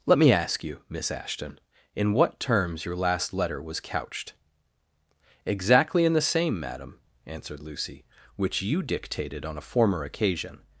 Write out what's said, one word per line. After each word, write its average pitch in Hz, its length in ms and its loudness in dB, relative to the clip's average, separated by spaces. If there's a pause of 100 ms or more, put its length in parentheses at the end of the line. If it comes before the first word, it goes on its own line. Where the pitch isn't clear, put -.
Let - 100 8
me 147 140 8
ask 85 320 0
you, 76 260 -8
Miss 80 220 -6
Ashton, - 480 -8 (360)
in 104 180 2
what 135 260 2
terms 87 460 0
your 87 100 -4
last 90 380 -2
letter 82 280 -2
was 78 180 -8
couched?" - 540 -8 (1120)
"Exactly 123 600 4
in 165 80 4
the 160 80 4
same, 156 380 0
madam," 67 400 -8 (280)
answered 71 320 -10
Lucy, 71 440 -10 (320)
"which - 280 -2
you 131 180 0
dictated 76 640 -4
on 80 140 -6
a - 20 -10
former 101 420 4
occasion." 90 580 -2 (200)